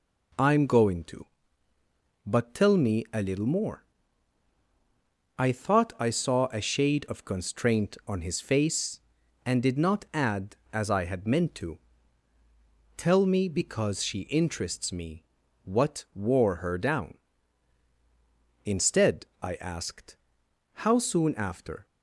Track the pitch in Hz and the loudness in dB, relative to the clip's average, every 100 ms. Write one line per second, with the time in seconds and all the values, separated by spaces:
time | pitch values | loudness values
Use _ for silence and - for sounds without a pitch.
0 | _ _ _ - 139 147 139 120 107 87 | _ _ _ 0 4 4 6 6 6 2
1 | - - - _ _ _ _ _ _ _ | -8 -16 -18 _ _ _ _ _ _ _
2 | _ _ 104 120 - - 202 196 123 110 | _ _ 0 0 0 2 4 6 4 2
3 | - 110 95 95 110 185 190 - _ _ | -2 -4 -4 -2 0 0 -2 -8 _ _
4 | _ _ _ _ _ _ _ _ _ _ | _ _ _ _ _ _ _ _ _ _
5 | _ _ _ - 131 123 - 214 233 - | _ _ _ -2 -2 -2 2 2 2 -2
6 | 117 - - 127 131 107 - - 143 143 | -2 -2 0 0 0 -2 -4 0 2 0
7 | - 110 - 95 - - 120 113 101 - | -4 -12 -6 -6 -6 -2 2 2 0 -6
8 | - 95 87 - - 135 151 - - - | -8 -6 -4 -6 0 2 2 -2 -6 -12
9 | _ _ _ _ - 127 131 131 175 202 | _ _ _ _ -2 2 2 2 2 0
10 | - 156 127 101 98 - _ 110 107 98 | -2 -2 0 -2 -6 -14 _ -4 0 0
11 | 87 92 101 143 175 - 85 76 _ _ | 0 -4 0 0 0 -4 -10 -10 _ _
12 | _ _ _ _ _ _ _ _ _ - | _ _ _ _ _ _ _ _ _ -4
13 | 170 190 190 185 190 135 - - 107 98 | 2 4 4 2 0 -4 -4 -2 -2 -2
14 | - 101 - 147 165 - 90 - - 90 | -6 -6 -2 0 0 -2 -6 -6 -8 -8
15 | 82 80 _ _ _ _ 95 101 147 - | -8 -12 _ _ _ _ -4 0 0 -4
16 | - 98 104 131 110 85 90 90 127 151 | -16 -6 0 2 2 0 -4 -2 -2 -2
17 | 78 - _ _ _ _ _ _ _ _ | -6 -16 _ _ _ _ _ _ _ _
18 | _ _ _ _ _ _ - 95 - 190 | _ _ _ _ _ _ -4 -2 0 4
19 | 190 107 - _ 90 87 90 85 - - | 2 2 -14 _ -8 -6 -8 -8 -10 -14
20 | - - _ _ _ _ _ - 214 240 | -20 -20 _ _ _ _ _ -4 2 2
21 | - 175 156 131 98 90 - - _ _ | 2 2 2 0 -4 -6 -12 -14 _ _